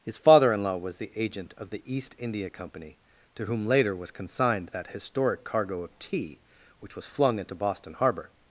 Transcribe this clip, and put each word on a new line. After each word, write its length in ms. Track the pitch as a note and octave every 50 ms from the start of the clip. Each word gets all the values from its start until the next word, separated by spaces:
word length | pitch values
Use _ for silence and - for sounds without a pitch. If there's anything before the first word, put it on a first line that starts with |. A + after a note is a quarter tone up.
His 160 | _ A#2 A2+
father 340 | - - D#3+ D#3 D3+ C3+ A#2+
in 120 | A2 G2+ G2+
law 140 | G2 F#2
was 200 | F2+ F2 F#2 F2
the 140 | - A2+ - -
agent 380 | G#2+ A2+ G#2 - G2+ F2+ - -
of 120 | - A2 F#2+
the 140 | G#2+ G#2 _
East 300 | B2+ C3 C3+ B2 - -
India 320 | - A#2+ A#2 G#2+ G#2 F#2+ F2+
Company, 480 | - - F2+ D#2+ - E2+ D#2+ D#2 D2+ _ _ _ _ _ _ _ _
to 100 | - A2
whom 220 | F#2+ A#2+ A2 G#2
later 280 | A2 B2+ C#3 B2 G#2 F#2+
was 140 | F2+ F2+ -
consigned 600 | - - F#2+ F2 - - B2+ B2 A2+ G2 E2+ E2+
that 180 | - F#2 F2+
historic 560 | - - G#2 - - _ C#3 C3+ B2 G2 - -
cargo 400 | - - A2+ G#2 F#2 F#2+ F2 F2
of 140 | - - _
tea 400 | - - - E3+ G2+ D#2 C2+ - _ _ _ _ - - _ _
which 160 | - G2 -
was 100 | - -
flung 320 | - - - C#3+ B2+ A#2
into 160 | G#2 F#2 - -
Boston 400 | D#2 G2+ G2+ F#2+ - - - -
Harbor. 380 | - B2+ C3 G2+ E2+ - - _ _ _ _